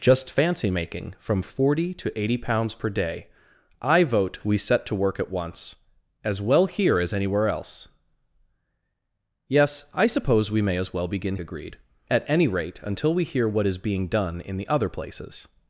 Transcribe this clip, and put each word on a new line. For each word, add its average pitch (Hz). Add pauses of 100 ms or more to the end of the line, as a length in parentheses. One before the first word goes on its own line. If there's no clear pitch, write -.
"Just -
fancy 151
making 90
from 95
forty 151
to -
eighty 110
pounds 113
per -
day. 87 (560)
I 165
vote 110
we 104
set -
to 110
work 98
at -
once. 87 (480)
As 104
well 139
here 175
as 87
anywhere 101
else." - (1600)
"Yes, 143
I 196
suppose 117
we 107
may 95
as 92
well 90
begin 95
agreed; 82 (300)
"at 127
any 160
rate 90
until 151
we 180
hear 120
what 104
is 92
being 95
done 87
in 95
the 98
other 117
places. - (220)